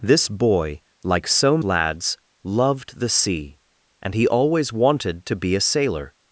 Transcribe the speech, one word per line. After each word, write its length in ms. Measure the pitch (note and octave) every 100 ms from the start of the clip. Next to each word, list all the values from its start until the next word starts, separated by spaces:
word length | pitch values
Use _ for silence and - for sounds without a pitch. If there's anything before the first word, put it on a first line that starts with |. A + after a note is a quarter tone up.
This 260 | G#2+ D#3+ -
boy, 520 | G2+ A#2+ F#2+ D#2 D2 _ _
like 240 | F#2 F2+ -
so 320 | - C3+ D#3+
lads, 540 | G2+ F2 D#2+ D#2+ - - _ _
loved 560 | F#2 G#2+ C3+ C3+ - G#2+
the 100 | A#2
sea, 520 | - G#2+ E2 C#2+ D2 _ _ _ _
and 100 | G2
he 140 | A2 A#2
always 460 | A#2+ D3 E3 C#3
wanted 520 | A2+ B2+ D3 F#2+ E2+ -
to 100 | G2+
be 180 | F#2
a 60 | F#2+
sailor. 540 | - D3+ C#3 D#2+ C#2 _ _